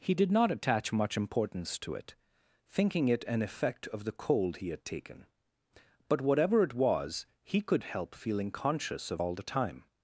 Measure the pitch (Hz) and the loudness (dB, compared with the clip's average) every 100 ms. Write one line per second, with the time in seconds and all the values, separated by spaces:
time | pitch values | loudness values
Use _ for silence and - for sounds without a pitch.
0 | - 175 196 214 233 139 - 110 - 110 | 0 2 4 4 4 2 2 2 2 0
1 | 107 - 104 123 107 92 85 - - 67 | 0 0 0 0 -2 -4 -8 -8 -8 -8
2 | - - _ _ _ _ _ - 202 175 | -10 -20 _ _ _ _ _ 0 2 2
3 | 127 120 - 117 104 - 131 - - 107 | 2 2 0 -2 -2 -2 -4 -4 -10 -6
4 | 107 - - 131 92 80 90 76 - 78 | -6 -6 0 2 2 -2 -8 -8 -8 -10
5 | - 64 - _ _ _ _ - _ _ | -10 -20 -20 _ _ _ _ -20 _ _
6 | _ 147 135 139 175 226 170 120 131 78 | _ 2 4 4 4 4 2 4 4 4
7 | 73 - - _ - 202 - 131 - 98 | -2 -8 -14 _ -2 -2 2 -2 0 -6
8 | 85 - 110 101 101 - 139 156 - - | -8 -6 -2 -2 -2 -2 -2 -2 -4 -8
9 | - 85 87 90 - 135 110 64 _ _ | -6 -4 -2 -4 -4 -2 -2 -6 _ _